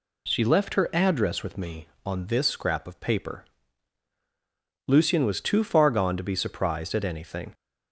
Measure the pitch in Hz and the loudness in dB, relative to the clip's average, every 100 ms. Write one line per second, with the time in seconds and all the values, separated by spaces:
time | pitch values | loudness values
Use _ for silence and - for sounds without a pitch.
0 | _ _ - - 110 170 196 - 180 170 | _ _ -6 0 2 2 2 -2 0 2
1 | 190 147 98 - 98 - 87 80 - _ | 2 2 0 0 -6 -6 -6 -8 -14 _
2 | 98 95 92 117 147 - 90 82 - - | -6 -4 -2 -2 -2 -2 -2 -2 -6 -8
3 | - 107 - - - _ _ _ _ _ | -2 -2 -2 -12 -16 _ _ _ _ _
4 | _ _ _ _ _ _ _ _ - 139 | _ _ _ _ _ _ _ _ 4 4
5 | 160 165 120 95 - 208 214 160 151 110 | 4 2 2 0 0 0 2 4 4 4
6 | 92 90 92 95 98 - 90 80 80 107 | 0 0 -2 -4 -4 -2 -2 -2 -4 -2
7 | 98 80 80 87 87 - _ _ _ | -2 -6 -8 -8 -10 -14 _ _ _